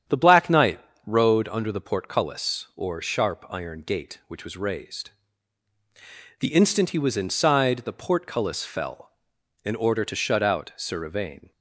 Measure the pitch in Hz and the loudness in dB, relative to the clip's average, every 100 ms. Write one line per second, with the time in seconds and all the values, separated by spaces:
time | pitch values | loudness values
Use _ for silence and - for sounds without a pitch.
0 | _ 139 170 180 - 160 117 82 _ _ | _ 4 8 8 8 4 4 0 _ _
1 | - 113 113 110 107 107 110 101 - 98 | 0 4 6 4 0 -4 -4 -6 -4 -6
2 | - - 78 - - - - - 92 85 | -2 -2 -2 -6 -8 -8 -12 -8 -6 -6
3 | - - 107 85 - 92 85 80 78 95 | -6 -2 -2 -2 -10 -10 -8 -10 -6 -6
4 | 69 - _ 85 82 82 101 82 - - | -6 -20 _ -14 -12 -6 -6 -6 -10 -14
5 | - _ _ _ _ _ _ _ _ _ | -16 _ _ _ _ _ _ _ _ _
6 | - - - _ 143 156 202 - 185 160 | -20 -20 -20 _ 0 4 4 2 0 0
7 | 139 107 92 - 160 143 131 123 117 - | 0 -2 -4 0 2 4 2 0 -6 -12
8 | - 175 - 131 98 78 - - 67 - | -2 -2 -2 -4 -2 -4 -8 -6 -8 -10
9 | - _ _ _ _ _ 101 107 113 110 | -20 _ _ _ _ _ -8 0 0 0
10 | 104 104 - 107 104 85 - - - 87 | -4 -6 0 2 2 0 -4 -14 -8 -8
11 | 80 101 90 71 - _ | -6 -6 -8 -12 -20 _